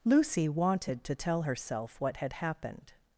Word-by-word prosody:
Lucy 255 - +6
wanted 165 -6 +1
to 145 - -2
tell 165 +5 0
herself 120 -6 -4
what 135 -2 -1
had 135 -1 -4
happened. 160 -1 -6
160 Hz, 150 wpm, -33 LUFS, 135-175 Hz, -, Lucy